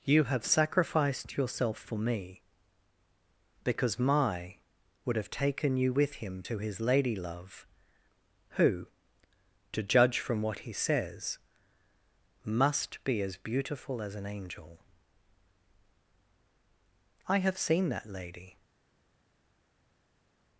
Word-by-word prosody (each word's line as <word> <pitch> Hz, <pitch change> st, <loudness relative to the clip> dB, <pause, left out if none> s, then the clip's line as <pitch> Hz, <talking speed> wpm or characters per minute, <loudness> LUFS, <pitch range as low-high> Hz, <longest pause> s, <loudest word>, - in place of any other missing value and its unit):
You 155 Hz, +2 st, +6 dB
have 130 Hz, -4 st, -1 dB
sacrificed 155 Hz, -3 st, +2 dB
yourself 125 Hz, -4 st, 0 dB
for 110 Hz, -, -7 dB
me, 105 Hz, -5 st, -3 dB, 1.2 s
because 125 Hz, -1 st, 0 dB
my 125 Hz, -10 st, +2 dB, 0.5 s
would 120 Hz, -, 0 dB
have 105 Hz, -5 st, -2 dB
taken 140 Hz, -1 st, 0 dB
you 130 Hz, 0 st, +2 dB
with 145 Hz, +1 st, +2 dB
him 95 Hz, -3 st, -8 dB
to 110 Hz, +3 st, -5 dB
his 105 Hz, -2 st, -5 dB
lady 125 Hz, 0 st, +3 dB
love, 90 Hz, +2 st, -10 dB, 0.8 s
who, -, -, +3 dB, 0.9 s
to 110 Hz, -, -1 dB
judge 125 Hz, +4 st, +6 dB
from 115 Hz, -4 st, -2 dB
what 110 Hz, -1 st, -2 dB
he -, -, -10 dB
says, -, -, -1 dB, 1.1 s
must 135 Hz, +7 st, +1 dB
be 120 Hz, -6 st, 0 dB
as 95 Hz, -2 st, -4 dB
beautiful 130 Hz, +4 st, -4 dB
as 105 Hz, -1 st, -6 dB
an 100 Hz, -1 st, -7 dB
angel." 90 Hz, -5 st, -9 dB, 2.5 s
"I 195 Hz, +2 st, +3 dB
have 190 Hz, 0 st, +1 dB
seen 170 Hz, +2 st, +3 dB
that -, -, -4 dB
lady." 90 Hz, -2 st, -11 dB
115 Hz, 110 wpm, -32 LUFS, 100-140 Hz, 2.5 s, You